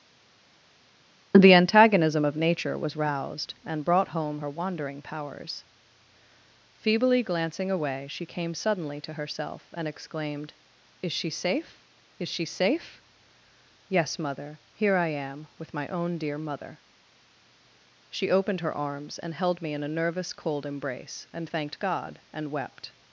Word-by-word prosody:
The 190 -1 +13
antagonism 180 -4 +8
of 145 +1 0
nature 165 +1 +1
was 155 -3 -4
roused, 150 0 -3
and 155 -2 -4
brought 180 +4 +3
home 150 -3 -4
her 145 -1 -6
wandering 150 -4 -5
powers. 150 -1 -9 1.1
Feebly 245 +3 +3
glancing 175 0 -2
away, 140 -7 -2
she 170 +4 -7
came 170 0 -5
suddenly 160 -5 -2
to 155 +1 -9
herself, 150 0 -7
and 165 -2 -5
exclaimed: 150 -1 -7 0.5
"Is 180 -4 -3
she 165 - -2
safe? 185 - -3 0.4
is 175 - -4
she 170 - -3
safe?' 185 - -1 0.9
"Yes, 175 -3 +1
mother; 145 0 -7
here 200 -3 +3
I 170 -1 +2
am, 145 0 -6
with 160 - -13
my 145 -2 -4
own 175 -1 -3
dear 150 -2 -4
mother." 150 -3 -9 1.3
She - - -2
opened 190 0 +2
her 160 -2 -3
arms, 145 0 -6
and 170 -1 -7
held 180 +1 -1
me 155 -2 -5
in 145 0 -4
a 150 +2 -5
nervous 170 +2 -2
cold 150 -3 -4
embrace, 140 -3 -7
and 165 -2 -8
thanked 155 -2 -5
God, 195 -3 -4
and 155 -1 -6
wept. 145 -2 -7
160 Hz, 145 wpm, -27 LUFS, 150-180 Hz, 1.3 s, The